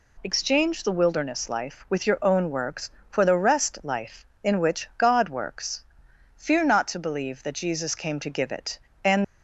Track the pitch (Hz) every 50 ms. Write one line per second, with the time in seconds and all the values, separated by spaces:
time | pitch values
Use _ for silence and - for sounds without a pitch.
0 | _ _ _ - - 196 - - - - 269 294 320 339 330 - - 208 185 175
1 | 175 170 165 160 143 135 120 - - - 117 117 120 143 - - - _ 190 185
2 | - 214 202 - - 196 190 185 180 165 139 131 123 131 160 - - - - -
3 | - - - - 196 180 180 175 185 226 294 285 - - - - - 151 131 117
4 | 110 - - - - _ _ _ - 202 208 190 165 160 170 - - - - -
5 | 233 240 247 247 220 170 135 127 104 67 - - - - - - - _ _ -
6 | - - - _ - _ _ _ - - 302 339 330 285 220 196 - - - 180
7 | 165 165 147 143 139 131 131 - - 147 143 - - 175 165 156 165 151 - -
8 | - 160 151 143 - 151 - - 131 120 107 - - - - - _ _ _ _
9 | - 196 196 202 202 _ _ _